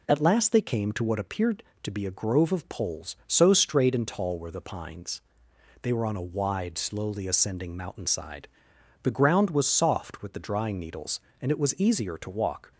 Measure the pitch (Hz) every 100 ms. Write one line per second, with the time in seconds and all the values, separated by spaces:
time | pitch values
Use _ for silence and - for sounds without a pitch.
0 | - 147 156 226 - 226 - 110 101 -
1 | 113 107 98 - 233 202 _ _ - 98
2 | 98 95 110 131 160 180 - - 98 78
3 | 85 - - - 175 196 - 147 131 123
4 | 110 - 90 87 85 80 - 92 78 82
5 | - - _ _ _ _ _ - 123 117
6 | 113 101 87 92 98 98 90 82 - 104
7 | 107 101 95 - 104 92 90 87 92 -
8 | 87 - 78 73 - _ _ _ _ _
9 | 135 110 143 180 202 143 - - 165 127
10 | - - 101 - 82 104 110 95 80 80
11 | 73 - _ _ 127 151 143 - 202 196
12 | 95 82 - 98 95 73 -